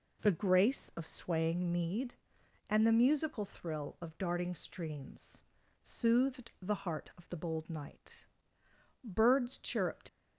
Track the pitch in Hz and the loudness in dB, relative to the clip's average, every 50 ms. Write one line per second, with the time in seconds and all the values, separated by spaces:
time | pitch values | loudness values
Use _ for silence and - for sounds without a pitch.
0 | _ _ _ _ - 214 170 - 208 185 185 180 196 247 277 - - - - 170 | _ _ _ _ 2 2 2 4 2 4 6 6 6 4 2 -2 -10 -8 -8 -8
1 | 160 - - - - - 170 160 160 165 170 175 180 175 170 175 170 165 180 226 | -8 -6 -8 -8 -4 -2 0 0 2 0 0 0 0 0 0 0 0 0 -2 -2
2 | 269 240 - _ _ _ _ _ _ _ _ _ _ - 214 214 220 226 226 226 | -4 -6 -8 _ _ _ _ _ _ _ _ _ _ 0 2 4 4 4 6 6
3 | 240 262 302 277 320 302 - - 202 - - - - 170 156 151 147 151 - _ | 6 4 4 2 0 -4 -4 -6 -6 -6 -8 -8 -4 -4 -2 -2 -4 -6 -8 _
4 | 175 160 - _ 190 170 175 175 180 175 180 - - - - - 170 156 151 147 | -10 -10 -6 _ -2 -2 0 0 0 -2 -4 -4 -6 -8 -6 -6 -6 -4 -4 -6
5 | 135 - - - - - - - - _ _ _ _ _ _ _ _ - - - | -8 -10 -12 -14 -14 -16 -16 -16 -20 _ _ _ _ _ _ _ _ -18 -8 0
6 | - 226 233 240 262 277 247 - 226 - _ _ 180 180 208 - - 185 160 151 | 4 4 6 6 4 2 -2 -6 -16 -16 _ _ -2 -2 -2 -2 0 -4 -4 -4
7 | - - - - - - 165 156 175 165 160 160 160 - 160 156 143 147 - _ | -6 -10 -20 -20 -10 -8 -8 -4 -2 -2 -2 -4 -4 -6 -8 -8 -8 -10 -14 _
8 | _ - - - - _ _ _ _ _ _ _ _ _ _ _ _ _ _ _ | _ -16 -16 -16 -18 _ _ _ _ _ _ _ _ _ _ _ _ _ _ _
9 | - 233 180 220 220 240 254 277 247 240 - - - - - 226 185 165 - _ | -12 -4 2 4 6 6 6 4 2 -2 -6 -8 -8 -4 0 0 0 0 -2 _
10 | - - _ _ _ _ _ | -14 -16 _ _ _ _ _